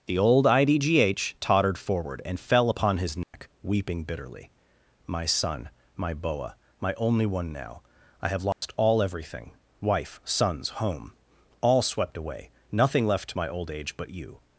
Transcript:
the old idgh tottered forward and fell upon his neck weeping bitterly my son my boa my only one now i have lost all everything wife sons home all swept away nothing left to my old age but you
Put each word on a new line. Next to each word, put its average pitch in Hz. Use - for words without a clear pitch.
the 92
old 120
idgh 139
tottered 98
forward 80
and 90
fell 123
upon 101
his 82
neck -
weeping 90
bitterly 65
my 85
son 76
my 87
boa 76
my 95
only 113
one 90
now 62
i -
have 95
lost -
all 113
everything 82
wife 101
sons -
home 80
all 123
swept -
away 73
nothing 120
left 101
to -
my 82
old 85
age 76
but 87
you 80